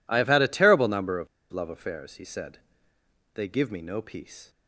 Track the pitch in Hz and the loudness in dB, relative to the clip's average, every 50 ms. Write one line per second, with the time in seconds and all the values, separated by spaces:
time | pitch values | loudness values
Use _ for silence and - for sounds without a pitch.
0 | _ - 113 120 123 135 143 143 139 131 - - 185 208 202 147 127 107 104 98 | _ 0 0 0 4 4 4 4 4 2 2 4 8 8 8 6 6 0 0 -2
1 | 95 92 92 87 82 _ _ _ _ _ - 92 87 82 82 - - 98 85 78 | -2 -4 -4 -4 -6 _ _ _ _ _ -8 -8 -6 -6 -10 -8 -8 -8 -8 -8
2 | - - - - 87 - - 101 82 69 - _ _ _ _ _ _ _ _ _ | -12 -16 -16 -18 -16 -12 -10 -10 -10 -10 -14 _ _ _ _ _ _ _ _ _
3 | _ _ _ _ _ _ _ - 104 95 95 127 143 113 107 87 82 85 95 110 | _ _ _ _ _ _ _ -6 -6 -2 0 -2 -2 -2 -4 -10 -8 -6 -8 -8
4 | 110 - - 90 - - - - - _ _ _ _ | -8 -8 -14 -14 -14 -14 -20 -20 -20 _ _ _ _